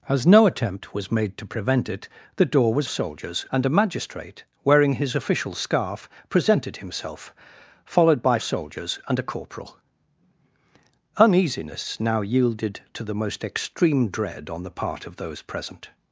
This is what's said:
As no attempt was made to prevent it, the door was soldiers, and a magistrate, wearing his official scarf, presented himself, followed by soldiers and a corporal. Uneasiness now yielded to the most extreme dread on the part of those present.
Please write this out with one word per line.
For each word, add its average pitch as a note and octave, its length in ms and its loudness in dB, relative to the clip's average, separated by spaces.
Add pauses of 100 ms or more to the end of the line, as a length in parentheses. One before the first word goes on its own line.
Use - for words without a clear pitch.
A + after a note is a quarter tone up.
As C3+ 160 0
no G#3 220 8
attempt - 480 -4
was G2+ 160 -4
made A2 260 0
to - 80 -10
prevent A2+ 420 0
it, - 220 -8 (280)
the F3+ 80 6
door B2 280 4
was C3 160 0
soldiers, F2 640 -6
and C3 140 0
a D3+ 100 0
magistrate, - 680 -4 (200)
wearing C#3+ 300 6
his B2 220 -2
official - 380 -2
scarf, G2+ 540 -4 (220)
presented E3+ 480 2
himself, - 560 -12 (520)
followed D#3+ 360 4
by B2 180 2
soldiers F2 680 -6
and - 100 0
a B2 60 -6
corporal. - 540 -12 (1400)
Uneasiness F3 840 2
now A2 220 0
yielded A2 600 0 (120)
to A#2+ 100 -10
the G#2 120 -6
most G#2+ 280 -4
extreme C3+ 680 0
dread F2 400 -6
on E2+ 120 -6
the F2+ 80 -8
part E2 380 -6
of E2+ 80 -16
those D#2+ 260 -10
present. - 480 -12 (220)